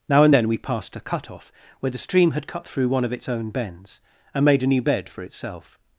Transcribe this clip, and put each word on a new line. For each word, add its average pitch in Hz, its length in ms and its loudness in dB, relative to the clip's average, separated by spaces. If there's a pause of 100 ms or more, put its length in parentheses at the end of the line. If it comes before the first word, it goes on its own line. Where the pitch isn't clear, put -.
Now 147 160 6
and 151 100 8
then 117 160 4
we 113 100 0
passed - 380 -6
a 104 40 -8
cut - 300 -8
off - 220 -18 (280)
where 135 100 -4
the 123 80 -8
stream 180 340 2
had 147 160 -6
cut - 200 -10
through 127 200 -2
one 127 160 0
of 117 80 -4
its - 160 -10
own 117 220 -4
bends 98 500 -8 (340)
and 143 120 2
made 143 160 4
a 131 60 0
new 131 140 2
bed 117 280 -2
for - 120 -12
itself. - 580 -12 (180)